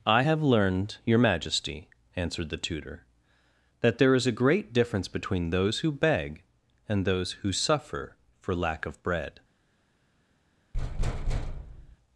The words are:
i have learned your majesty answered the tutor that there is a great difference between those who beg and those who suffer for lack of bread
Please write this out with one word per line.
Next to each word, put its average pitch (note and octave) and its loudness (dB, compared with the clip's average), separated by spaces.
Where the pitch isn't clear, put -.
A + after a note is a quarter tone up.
i A2+ 6
have D#3 2
learned G2+ 2
your A2+ 4
majesty D#2+ 0
answered E2+ -4
the D#2+ -4
tutor D2+ -10
that A#2 2
there C3 6
is B2 2
a B2+ 2
great C3+ 0
difference A#2 0
between F2 -4
those F#2+ 0
who D#3+ 0
beg G#2+ -2
and G2+ 0
those F#2 -2
who G2 -4
suffer - -4
for F#2+ -2
lack E2 -4
of D#2+ -10
bread D#2+ -4